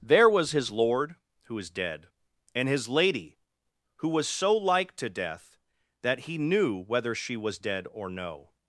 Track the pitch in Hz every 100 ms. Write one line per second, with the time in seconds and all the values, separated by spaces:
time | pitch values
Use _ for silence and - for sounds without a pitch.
0 | 110 170 233 208 151 151 113 104 117 123
1 | 147 170 _ _ _ 110 87 98 90 78
2 | - _ _ _ _ 123 131 139 113 139
3 | 185 135 80 _ _ _ _ _ _ _
4 | 160 160 147 - 190 220 190 180 185 -
5 | 117 92 87 80 - _ _ _ _ _
6 | 120 127 151 165 151 202 165 95 95 120
7 | 117 113 - 117 107 98 107 95 90 110
8 | 95 92 90 73 71 _